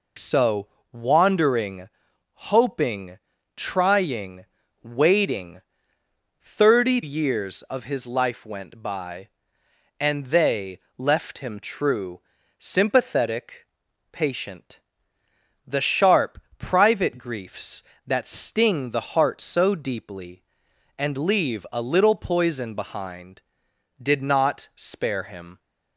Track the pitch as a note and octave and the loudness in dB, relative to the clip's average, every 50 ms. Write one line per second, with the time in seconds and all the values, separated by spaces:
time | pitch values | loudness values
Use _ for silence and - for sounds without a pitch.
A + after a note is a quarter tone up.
0 | _ _ _ - - - - C#3 B2+ A#2 G#2+ G2+ G2+ _ _ _ _ _ - A#2+ | _ _ _ -4 -2 0 2 4 4 2 0 -2 -6 _ _ _ _ _ -18 -8
1 | A#2 B2 D3 D#3+ F3+ G3 G3 E3+ D#3+ C#3 B2+ A#2 G#2+ G2 F#2+ F#2 F#2 - _ _ | 0 2 4 6 6 4 4 2 2 2 2 0 -2 -4 -8 -12 -16 -18 _ _
2 | _ _ _ _ _ _ _ _ - - G3 A3+ B3+ A3+ - - D3+ B2 G#2+ G2 | _ _ _ _ _ _ _ _ -6 2 4 4 4 4 0 -2 -2 -2 -2 -6
3 | F#2+ F2+ F#2 _ _ _ _ _ _ _ _ - - - - F#3 F3+ F#3+ G3+ G3+ | -10 -14 -16 _ _ _ _ _ _ _ _ -6 -6 -2 0 2 4 4 4 2
4 | F#3+ D3+ B2 A2 G2 F#2 F#2 F#2 F#2 _ _ _ _ _ _ _ - A2+ A#2+ A#2+ | 2 -2 -4 -6 -6 -10 -12 -16 -20 _ _ _ _ _ _ _ -18 -10 0 4
5 | D3 F3 F#3+ G#3 G3+ D#3+ B2 G2+ F2+ E2+ E2+ F#2 _ _ _ _ _ _ _ _ | 4 6 6 4 2 0 -2 -6 -6 -12 -18 -20 _ _ _ _ _ _ _ _
6 | _ _ _ _ _ _ _ _ _ - - - G#3 G#3+ A#3 A#3+ B3 B3+ B3+ B3 | _ _ _ _ _ _ _ _ _ -20 2 6 6 8 8 6 4 2 0 0
7 | E3 C#3+ C#3 D#3 D#3 C#3 B2 G#2+ G2 F#2+ F2+ - - _ B2+ C3 A#2 C3 C#3+ C3 | -2 -4 -4 -2 0 0 0 -2 -4 -4 -6 -8 -8 _ -10 -10 -6 -6 -6 -6
8 | A#2+ B2 A#2+ B2+ B2+ B2+ A#2+ - - G#2+ G#2 G2 F#2+ E2 - A2+ G#2+ G#2+ G2 F#2+ | -6 -4 -2 0 0 0 -2 -6 -12 -10 -10 -10 -10 -12 -16 -10 -8 -8 -8 -6
9 | F2+ F2 F2 F#2 G2 _ _ _ _ _ _ _ _ _ _ _ _ _ _ _ | -8 -10 -12 -14 -14 _ _ _ _ _ _ _ _ _ _ _ _ _ _ _
10 | C#3+ D3 D3 C#3+ C#3 B2+ C#3 E3+ D#3+ C#3 A#2+ G#2 G2 F#2+ F#2 _ _ _ _ - | -2 -2 -2 -4 -4 2 2 4 4 4 2 0 -4 -8 -12 _ _ _ _ -4
11 | C3 C#3 D3 D#3+ - - - - C#3+ A#2+ G#2+ G2+ - - - - D3 C#3+ B2+ G#2+ | 0 2 2 2 0 -8 -10 -8 -10 -8 -8 -8 -10 -10 -6 -2 0 0 0 -2
12 | G2 F2+ F2 - _ _ _ _ _ _ _ _ - - - F#3 G3+ G#3+ - B3+ | -4 -8 -10 -14 _ _ _ _ _ _ _ _ -4 0 2 2 2 4 4 2
13 | - - - C#3 A#2+ A2 A2+ B2 _ - - - _ _ _ _ _ _ _ _ | 2 2 0 0 0 0 -2 -6 _ -12 -20 -20 _ _ _ _ _ _ _ _
14 | _ _ _ - E3 C#3+ B2+ - - G#2 F#2 F2 _ _ - _ _ _ _ _ | _ _ _ -2 -2 -2 -2 -4 -8 -10 -12 -16 _ _ -20 _ _ _ _ _
15 | _ _ _ _ _ _ _ _ _ _ _ _ _ - B2 C#3 C3+ - - - | _ _ _ _ _ _ _ _ _ _ _ _ _ -4 -4 -2 0 0 2 4
16 | G3 F#3+ F3 C#3+ A2+ - _ - _ _ _ _ - - - F3+ G3+ A3 A#3 F#3+ | 6 6 6 6 4 0 _ -20 _ _ _ _ -6 0 4 6 6 6 4 2
17 | F#3+ D3 - B2+ - B2 A#2 G#2 F#2 - - - - - - - _ _ _ _ | 0 -2 -2 -6 -10 -8 -8 -8 -8 -10 -8 -6 -4 -4 -4 -6 _ _ _ _
18 | _ B2 C3 B2+ - - - - - - - A3 A3+ A3 F#3 D3 C3 A#2+ G#2+ A2+ | _ -4 -4 -2 -2 -2 0 0 0 0 2 2 2 2 2 0 -4 -4 -4 -4
19 | - - - E3 D#3 C3+ - - - - - E3+ F#3 G3 G3+ D#3+ C3 C3+ B2 A2+ | -6 0 2 2 2 2 2 -4 -6 -2 0 2 2 2 0 -2 -4 -6 -6 -6
20 | _ - G2+ G2 F2+ F2+ F2 _ _ _ _ _ _ _ _ _ _ _ _ - | _ -10 -12 -12 -10 -12 -16 _ _ _ _ _ _ _ _ _ _ _ _ -4
21 | C#3+ D3 C#3+ C3 D3 F#3 A3 G#3 E3+ C3 A2+ G#2 - - - A#2+ A#2+ A#2+ D3+ F#3 | -4 -4 -2 -2 0 0 2 2 0 -2 -2 -4 -6 -6 -6 -6 -4 2 2 4
22 | G3+ G#3+ G#3+ - - - F3 F3 F3 E3+ D3+ C3 B2 A2+ G#2+ G2+ G2 - - G#2 | 6 4 4 2 -2 -2 0 2 2 0 0 -2 -6 -6 -6 -8 -8 -6 -8 -8
23 | G2 F#2 F2+ F2+ F2+ F#2 F#2+ - _ _ _ _ _ _ _ _ _ _ _ _ | -8 -8 -10 -12 -16 -18 -20 -20 _ _ _ _ _ _ _ _ _ _ _ _
24 | B2 C#3 D3 C#3 C3+ C#3 C#3+ C3+ C3+ C#3+ - - - _ _ - - - - _ | -2 -2 0 0 0 0 2 2 2 0 -2 -4 -14 _ _ -4 -4 -4 -2 _
25 | B2 A#2 G#2 G2 F#2 - G#2 F2 F2 F2 F2+ _ _ _ _ _ _ _ _ | -2 -2 -2 -4 -6 -8 -12 -14 -14 -16 -20 _ _ _ _ _ _ _ _